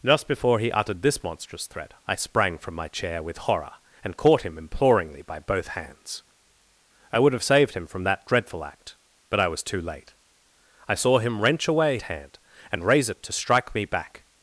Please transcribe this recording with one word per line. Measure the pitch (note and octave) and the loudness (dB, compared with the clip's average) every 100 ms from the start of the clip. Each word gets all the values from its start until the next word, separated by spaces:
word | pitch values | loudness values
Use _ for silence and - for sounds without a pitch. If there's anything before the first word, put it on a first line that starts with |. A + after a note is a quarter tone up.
"Just | B2 D3+ - | 4 2 2
before | C#3 B2+ A2+ | 0 2 2
he | A#2 | 2
uttered | - G#2+ F2+ | -2 -2 0
this | C3 - | 0 0
monstrous | F2+ D#2+ - - - | -8 -10 -14 -12 -12
threat, | - D2+ - - | -12 -14 -14 -8
I | |
sprang | F#2 - - G2 E2 | -6 -2 0 0 -2
from | - | -10
my | E2 E2 | -8 -8
chair | - F2+ E2 | -6 -6 -6
with | D#2+ - | -8 -6
horror, | - F#2 C#2+ - _ _ | -2 -2 -2 -16 _ _
and | G2 F2 | -10 2
caught | D3+ D#3 | 4 4
him | F2+ D#2+ | 0 -12
imploringly | D#2+ - C3+ A2 D#2+ C#2+ | -10 0 4 4 0 -14
by | - D#2+ | -14 -12
both | - G2 - | -4 -4 -4
hands. | F2+ D2 C2 - - _ _ _ _ _ _ _ _ _ | -10 -12 -18 -14 -14 _ _ _ _ _ _ _ _ _
I | A#2 | 2
would | C#3 | 2
have | B2 | 2
saved | - C#3+ C#3+ | 2 4 4
him | F#2+ | 0
from | E2 F#2+ | -10 -4
that | F#2 G2 | -2 -2
dreadful | - B2 - E2+ | 0 0 0 -10
act, | D2+ - - - _ _ _ | -12 -14 -20 -20 _ _ _
but | G#2+ | 0
I | F2+ | 0
was | D#2+ | 0
too | - F#2+ | -6 -6
late. | E2 D2 _ _ _ _ _ _ _ _ - | -6 -10 _ _ _ _ _ _ _ _ -4
I | |
saw | G2+ C3 B2+ | 0 4 4
him | A#2 G#2+ | 2 2
wrench | A2+ - - | 2 2 0
away | D#3+ D#3 B2 | 2 2 0
hand, | - D#2+ C#2+ - _ - - | -6 -10 -10 -20 _ -20 -2
and | G2 F2+ | 0 6
raise | C#3+ A2+ | 4 4
it | F#2 | -4
to | - | -8
strike | - - B2 - | -8 4 2 4
me | A2 G2+ | -4 -2
back... | F2+ - - _ _ | -4 -4 -18 _ _